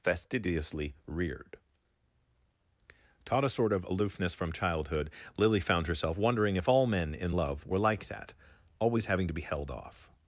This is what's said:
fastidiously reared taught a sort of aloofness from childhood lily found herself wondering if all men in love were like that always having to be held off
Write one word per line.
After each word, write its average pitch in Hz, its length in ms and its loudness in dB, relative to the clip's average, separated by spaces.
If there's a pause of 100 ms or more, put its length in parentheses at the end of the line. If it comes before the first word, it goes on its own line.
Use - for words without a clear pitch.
fastidiously 85 920 -2 (100)
reared 78 520 -6 (1700)
taught 135 220 2
a 135 40 2
sort 113 220 2
of 95 140 2
aloofness 95 480 0
from 85 180 -4
childhood 78 600 -2 (260)
lily 107 220 4
found 87 260 2
herself 82 320 -2
wondering 107 380 2
if 90 120 0
all 131 200 6
men 87 260 0
in 87 220 -2
love 73 320 0
were 95 140 0
like 110 280 0
that - 260 -12 (460)
always 117 280 2
having 95 200 2
to 82 60 -4
be 80 80 -4
held 73 280 -4
off - 400 -12 (180)